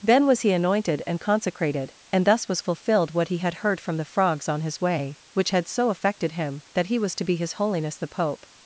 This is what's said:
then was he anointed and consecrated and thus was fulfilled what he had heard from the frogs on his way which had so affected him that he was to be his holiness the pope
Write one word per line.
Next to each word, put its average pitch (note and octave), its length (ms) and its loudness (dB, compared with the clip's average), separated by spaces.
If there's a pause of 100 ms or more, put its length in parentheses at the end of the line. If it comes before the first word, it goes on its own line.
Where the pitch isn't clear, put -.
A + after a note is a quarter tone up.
then B3 220 6
was C4 160 4
he G#3+ 100 4
anointed F3+ 540 0
and E3+ 140 -2
consecrated D#3 720 -2 (180)
and F#3 140 2
thus G#3+ 220 4
was F#3 140 -2
fulfilled F3+ 500 0
what E3+ 160 0
he F3+ 100 -2
had F3 180 -2
heard G#3 240 -2
from D#3+ 180 -6
the D#3 80 -4
frogs E3+ 440 0
on D3+ 120 -2
his D#3+ 200 -6
way D3 380 -2 (140)
which F#3+ 180 0
had F3+ 160 0
so B3 220 0
affected F#3+ 440 -2
him D3 300 -6 (100)
that F3+ 140 0
he A#3 100 -2
was G#3 180 -2
to - 80 -6
be F3 120 0
his E3+ 180 -4
holiness F3 440 -2
the D3+ 100 -6
pope D#3 400 -4 (180)